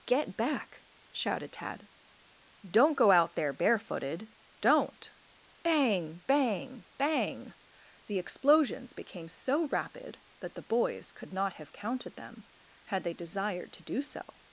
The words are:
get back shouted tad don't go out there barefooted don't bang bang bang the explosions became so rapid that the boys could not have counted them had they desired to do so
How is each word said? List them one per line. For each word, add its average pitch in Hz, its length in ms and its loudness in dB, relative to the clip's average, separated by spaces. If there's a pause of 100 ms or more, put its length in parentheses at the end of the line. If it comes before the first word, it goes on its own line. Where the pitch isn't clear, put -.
get 247 300 0
back - 480 -4 (280)
shouted - 400 -4
tad - 360 -8 (800)
don't 254 280 6
go 220 140 8
out 170 240 6
there 147 180 0
barefooted 185 760 0 (320)
don't - 500 2 (520)
bang 208 640 2
bang 233 580 0 (120)
bang 220 560 -2 (540)
the 202 120 0
explosions 269 760 2
became - 340 -10
so 285 400 0
rapid - 520 -4 (200)
that 175 160 -8
the 165 60 -6
boys 165 500 -2
could - 200 -14
not 190 220 -2
have - 180 -12
counted 240 440 -6
them - 320 -14 (380)
had 190 180 -2
they 170 100 -2
desired 180 600 -4
to - 100 -16
do 208 180 -2
so - 380 -8 (140)